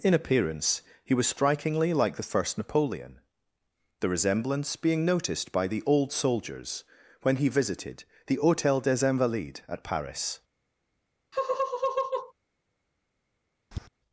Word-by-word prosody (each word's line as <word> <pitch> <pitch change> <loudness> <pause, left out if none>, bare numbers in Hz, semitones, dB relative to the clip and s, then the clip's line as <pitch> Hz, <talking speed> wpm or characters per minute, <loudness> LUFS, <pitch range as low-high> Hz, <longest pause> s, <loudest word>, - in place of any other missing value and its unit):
In 190 -4 +6
appearance 120 - +2 0.2
he - - 0
was 125 -2 +3
strikingly 155 +5 +2
like 150 - +2
the - - -7
first - - 0
Napoleon, 70 - -2 0.8
the - - 0
resemblance 110 - 0
being 160 0 +1
noticed 180 -1 0
by 95 0 +1
the 105 +2 -3
old 145 -1 +3
soldiers 105 - -2 0.4
when 130 0 +3
he 140 +1 +2
visited 105 - -2 0.2
the 135 - +2
Hôtel 145 -4 +3
des 130 0 +2
Invalides 130 -4 0
at - - -9
Paris. - - -4
135 Hz, 110 wpm, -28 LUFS, 110-145 Hz, 0.8 s, In